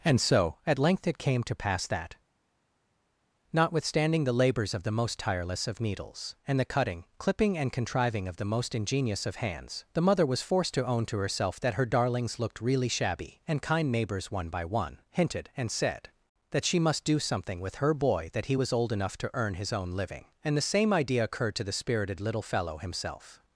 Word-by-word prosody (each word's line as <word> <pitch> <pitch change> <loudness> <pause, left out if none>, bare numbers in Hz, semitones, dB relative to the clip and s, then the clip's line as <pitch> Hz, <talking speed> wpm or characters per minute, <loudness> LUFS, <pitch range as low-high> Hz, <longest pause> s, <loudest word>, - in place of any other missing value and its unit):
And - - +6
so - - +4
at 150 -5 +3
length 175 +6 +3
it 170 - +1
came 125 -4 +1
to - - -4
pass - - -1
that, - - -4 1.4
notwithstanding 160 -1 +3
the 125 -1 +1
labors 125 -7 +3
of - - -4
the 110 - -2
most 115 -1 0
tireless 90 +3 -2
of 110 - -5
needles, 105 -5 -5
and 140 -2 +1
the 125 - +3
cutting, 95 -10 -1
clipping, 195 -1 +2
and 130 -5 -1
contriving 120 -4 0
of 90 - -8
the 105 - -5
most 120 +4 -1
ingenious 115 -2 0
of - - -4
hands, - - -6
the 165 - +1
mother 190 -2 +6
was 125 -2 0
forced 185 -3 +1
to 130 -3 +1
own 120 -3 +1
to 105 - -4
herself 100 0 -1
that - - +1
her 135 - +2
darlings 120 -1 +1
looked 115 -1 -4
really 125 0 +2
shabby, - - -2
and 150 -5 0
kind 160 -4 +1
neighbors 110 -5 -2
one 90 -5 -4
by 85 -1 -4
one - - -3
hinted - - 0
and - - -3
said - - -1 0.4
that - - 0
she 180 - +4
must 160 -3 +2
do 150 -1 +4
something 100 -8 -2
with 95 +1 -7
her 145 +3 +3
boy 95 - +1
that - - -2
he 135 - +1
was 130 -2 +1
old 120 0 +1
enough 100 -4 -2
to - - -4
earn 110 -7 -1
his 95 +2 -4
own 90 -2 -3
living; 95 0 -6 0.2
and 150 -1 +2
the - - +2
same 205 +7 +4
idea 130 -9 +3
occurred 110 0 -2
to 120 - -2
the 100 - -6
spirited 105 -3 -1
little 110 +1 -2
fellow 85 -4 -3
himself. 90 -1 -7
120 Hz, 210 wpm, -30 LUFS, 100-145 Hz, 1.4 s, And